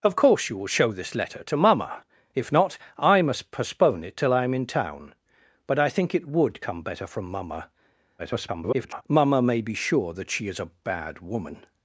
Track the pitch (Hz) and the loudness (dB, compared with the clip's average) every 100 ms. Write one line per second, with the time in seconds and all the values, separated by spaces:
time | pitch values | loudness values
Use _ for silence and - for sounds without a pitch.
0 | 208 185 277 147 - 101 98 - 123 95 | 0 6 6 6 0 -6 -4 2 2 2
1 | 87 117 90 - - 147 202 151 - - | -4 -4 -4 -6 -4 4 6 4 0 -10
2 | _ _ _ - 117 147 190 - - - | _ _ _ -6 2 4 2 -2 -20 0
3 | 147 196 156 - - - 123 - 170 90 | 4 4 4 -2 -8 -8 -6 4 4 4
4 | 87 - 135 127 127 131 127 151 87 73 | -8 -2 2 2 2 -2 -2 -4 -4 -10
5 | 71 _ _ _ _ _ - 139 143 - | -18 _ _ _ _ _ -2 0 2 0
6 | 180 175 156 160 131 - - 87 82 85 | 0 -2 0 0 0 0 -8 -8 -8 -10
7 | 95 - 92 95 87 82 - _ _ _ | -8 -8 -8 -8 -8 -10 -12 _ _ _
8 | _ _ 85 117 - 87 85 123 - - | _ _ -6 -6 -6 -6 -2 -4 -4 -16
9 | - 151 143 139 123 117 110 110 - 151 | 2 4 4 4 2 0 -4 -6 0 0
10 | 87 87 92 - 104 92 85 _ - 90 | 0 -8 -8 -6 -6 -8 -10 _ -6 -6
11 | 78 76 87 110 78 - _ _ | -8 -12 -8 -6 -6 -14 _ _